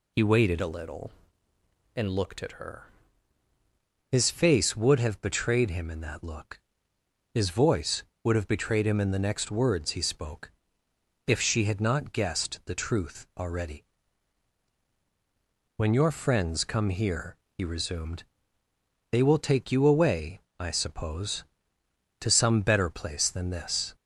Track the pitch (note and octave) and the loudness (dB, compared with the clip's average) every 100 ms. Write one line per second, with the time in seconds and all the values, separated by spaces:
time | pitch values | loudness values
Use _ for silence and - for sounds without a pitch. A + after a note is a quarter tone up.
0 | _ - G#2 A2+ G#2+ F2 F2+ E2+ E2 C#2+ | _ 0 4 6 4 2 -2 -6 -10 -10
1 | - - _ _ _ _ _ _ _ - | -12 -16 _ _ _ _ _ _ _ -4
2 | G2+ F#2+ F2+ - - - E2 - - _ | -2 0 -2 -6 -12 -10 -14 -14 -20 _
3 | _ _ _ _ _ _ _ _ _ _ | _ _ _ _ _ _ _ _ _ _
4 | _ C3 - - E3+ C3 - G#2+ A#2 C#3+ | _ 2 2 2 4 4 2 0 4 4
5 | A#2 G2 G2 - - A#2+ A#2 E2+ D#2+ D#2+ | 2 -2 -4 -2 0 2 2 -2 -6 -8
6 | E2 D#2+ F2 C#2 - - _ _ _ _ | -10 -10 -10 -12 -14 -20 _ _ _ _
7 | _ _ _ B2 G2 A2 D#3 G2 - - | _ _ _ -2 0 2 4 2 -2 -6
8 | - _ A#2 A2+ G2+ G#2 - A2 G#2+ G#2 | -8 _ 0 2 2 -4 0 0 2 2
9 | G2 F#2+ G2 G2 - G#2 C3 F2+ D2+ F#2 | 0 0 -2 -2 -4 0 0 0 -4 -4
10 | - - D#2+ D2+ - _ _ _ _ _ | -6 -6 -12 -12 -18 _ _ _ _ _
11 | _ _ - A#2 - B2 G#2 G2+ A2 C#3+ | _ _ -2 0 2 0 0 0 0 0
12 | C#3+ - F#2+ D#2 - - - F2+ - A#2 | -4 -4 -4 -4 -6 -10 -10 -8 -2 -2
13 | D#2+ - - - F2 F2 E2+ D2 _ _ | -2 -12 -16 -10 -6 -6 -6 -10 _ _
14 | _ _ _ _ _ _ _ _ _ _ | _ _ _ _ _ _ _ _ _ _
15 | _ _ _ _ _ _ _ - A2 A#2 | _ _ _ _ _ _ _ -2 2 4
16 | D#3+ - - A#2+ E2 D#2+ - A2+ G#2 F#2 | 2 0 0 2 0 -4 -2 0 0 0
17 | G#2+ D#2+ - - _ - F2 E2 - E2+ | -2 -2 -6 -16 _ -8 -6 -4 -6 -6
18 | D#2+ E2+ - _ _ _ _ _ _ _ | -6 -8 -12 _ _ _ _ _ _ _
19 | _ A#2 C3+ D#3 - C3+ - B2+ C#3+ D3 | _ 2 4 4 2 0 2 4 6 6
20 | E3 F2 D2+ F#2 _ _ E2+ - - - | 4 2 -4 -12 _ _ -6 -4 -4 -6
21 | E2 D#2 G#2 - - _ _ _ _ _ | -6 -6 -6 -8 -10 _ _ _ _ _
22 | _ _ A2+ - A#2 A2+ G2+ G#2 F2 - | _ _ 2 4 4 4 4 4 2 -4
23 | E2+ D#2 - F#2 F2+ F2 - - - - | -10 -2 -2 -2 -4 -6 -4 -4 -4 -10